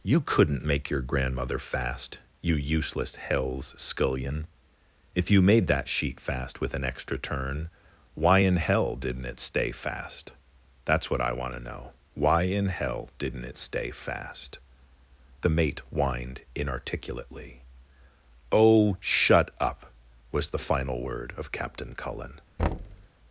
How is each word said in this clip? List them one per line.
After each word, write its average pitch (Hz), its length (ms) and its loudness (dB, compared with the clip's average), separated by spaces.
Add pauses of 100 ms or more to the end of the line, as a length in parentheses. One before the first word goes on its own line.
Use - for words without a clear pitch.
"You 127 160 4
couldn't 76 460 2
make 71 240 0
your 71 120 0
grandmother 64 580 -2
fast, 60 600 -4 (220)
you 82 140 2
useless 71 640 -2
hell's 65 600 -4
scullion. 69 680 0 (680)
If - 160 -2
you 98 140 8
made 101 240 6
that 71 200 0
sheet - 320 -2
fast 64 400 -6
with 67 140 -2
an 67 100 -4
extra 67 360 -6
turn, 69 500 -4 (460)
why 85 240 6
in 95 180 4
hell 87 400 2
didn't 64 300 -4
it 60 120 -6
stay 58 340 2
fast? - 600 -8 (540)
That's 80 240 2
what 65 100 0
I 60 140 0
want 62 180 -4
to 60 80 -10
know. 55 320 -10 (220)
Why 80 300 4
in 98 240 2
hell 60 500 -4
didn't 62 260 -6
it - 140 -4
stay 58 320 0
fast?" - 680 -8 (840)
The 85 80 4
mate 78 300 0 (100)
whined 64 540 -4 (120)
inarticulately. - 1080 -8 (840)
"Oh, 110 500 8
shut - 600 4
up!" - 320 -4 (400)
was 73 160 0
the 73 100 -6
final 65 440 0
word 58 340 -8
of - 160 -10
Captain 60 420 -8
Cullen. 57 460 -10 (920)